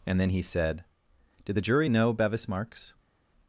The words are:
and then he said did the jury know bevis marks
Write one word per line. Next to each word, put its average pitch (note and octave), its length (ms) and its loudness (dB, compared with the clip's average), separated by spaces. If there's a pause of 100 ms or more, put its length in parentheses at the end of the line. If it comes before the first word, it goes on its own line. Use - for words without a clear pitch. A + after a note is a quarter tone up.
and F#2 140 0
then F#2+ 120 2
he F#2 100 0
said D#2+ 420 -2 (600)
did G2 100 -4
the G2+ 80 0
jury C3+ 280 2
know A2+ 260 2
bevis G#2+ 340 -2
marks G#2 460 -8 (540)